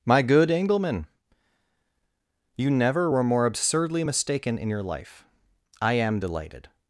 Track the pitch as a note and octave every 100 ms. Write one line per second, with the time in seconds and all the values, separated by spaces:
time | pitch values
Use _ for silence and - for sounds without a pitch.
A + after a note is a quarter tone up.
0 | - C3 B2 D3 D#3+ E3 G3 G3+ F#3 G2
1 | D2+ _ _ _ _ _ _ _ _ _
2 | _ _ _ _ _ - C3+ C3+ A#2+ D3+
3 | F3 C3+ B2 A#2+ A#2+ A2 - D#3+ E3 E3
4 | D3+ C3+ - C#3+ B2 A#2 A2 G#2 F#2+ D2
5 | - - _ _ _ _ _ _ A2 A#2+
6 | A2+ G#2+ F#2 E2 D#2 - - _